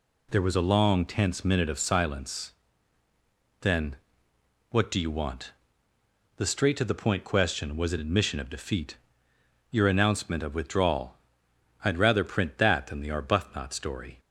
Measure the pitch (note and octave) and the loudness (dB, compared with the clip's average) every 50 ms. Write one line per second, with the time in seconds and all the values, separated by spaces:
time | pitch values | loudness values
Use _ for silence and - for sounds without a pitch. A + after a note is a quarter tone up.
0 | _ _ _ _ _ _ - G#2 F2+ F#2 F2+ F#2 F2 F2+ G2+ G#2 G#2+ G#2 G2 F2+ | _ _ _ _ _ _ 0 0 2 2 0 2 2 4 4 6 6 6 4 4
1 | E2+ - - - G#2 F#2 - - - F2+ F#2+ F2+ E2+ D2+ D#2 - - - G2 F2+ | 2 0 0 0 0 0 0 -2 0 2 2 2 2 0 -2 -4 -2 0 2 2
2 | E2+ D2+ C#2+ C#2 C2 - - - - - _ _ _ _ _ _ _ _ _ _ | 2 0 -4 -8 -10 -10 -10 -10 -12 -14 _ _ _ _ _ _ _ _ _ _
3 | _ _ _ _ _ _ _ _ _ _ _ _ - G2+ F2+ E2 D#2 D2 C#2 - | _ _ _ _ _ _ _ _ _ _ _ _ 0 2 2 2 0 -4 -8 -10
4 | _ _ _ _ _ _ _ _ _ _ _ _ _ _ - A#2 G#2 - - G2 | _ _ _ _ _ _ _ _ _ _ _ _ _ _ 0 0 0 2 -2 -2
5 | E2 D#2+ D2+ D#2 D2+ C#2 C2+ C2 - - _ _ _ _ _ _ _ _ _ _ | -2 -2 -2 -2 -4 -4 -6 -10 -14 -18 _ _ _ _ _ _ _ _ _ _
6 | _ _ _ _ _ _ _ - G#2 - - - C#3 C#3+ C#3+ - B2 G2+ G2 - | _ _ _ _ _ _ _ -6 -4 -4 0 2 2 2 2 0 -2 -4 -4 0
7 | - A2 G2+ F2+ - - - G2 F#2 E2+ - - - C#2+ D2 D#2 F2 E2+ F2 D#2+ | 0 0 0 0 -2 0 2 2 2 2 0 -6 -6 -6 -4 -2 -2 -2 -2 -4
8 | D#2 D#2 E2+ G#2 G2+ - - D2 C2+ C2 D2+ D2 - - G#2+ F2+ D2+ - - _ | -2 0 2 2 2 0 -4 -6 -8 -8 -12 -14 -6 -4 -4 -4 -4 -8 -14 _
9 | _ _ _ _ _ _ _ _ _ _ _ _ _ _ - A2 G2+ G2 F#2 F#2+ | _ _ _ _ _ _ _ _ _ _ _ _ _ _ 0 2 4 4 4 4
10 | G#2 G#2+ G#2 - - - F2 D#2 D2+ D2 C#2+ E2 D#2 - - G2 F#2 F2 D2+ C2+ | 4 2 2 -2 -4 -6 -6 -4 -4 -4 -4 -6 -6 -2 0 2 2 2 2 0
11 | B1+ B1+ - _ _ _ _ _ _ _ _ _ _ _ _ _ - G#2+ E2+ D#2+ | -4 -8 -16 _ _ _ _ _ _ _ _ _ _ _ _ _ -2 -2 0 4
12 | G2+ A2+ A2 G2+ F2+ - - - F#2 D2+ - - A2 A2 F#2 C#2 - - - D2 | 4 4 4 2 0 0 0 -2 -2 -2 0 2 4 4 4 2 0 -8 -8 -8
13 | D2 D2 D2+ D2+ C#2+ - G2+ G2+ - - - C#2+ C2+ C#2+ - - - D2+ C2+ B1+ | -6 -4 -4 -6 -2 0 0 0 0 -4 -10 -10 -10 -8 -10 -8 -8 -8 -8 -8
14 | B1 C2+ - _ _ _ | -10 -16 -18 _ _ _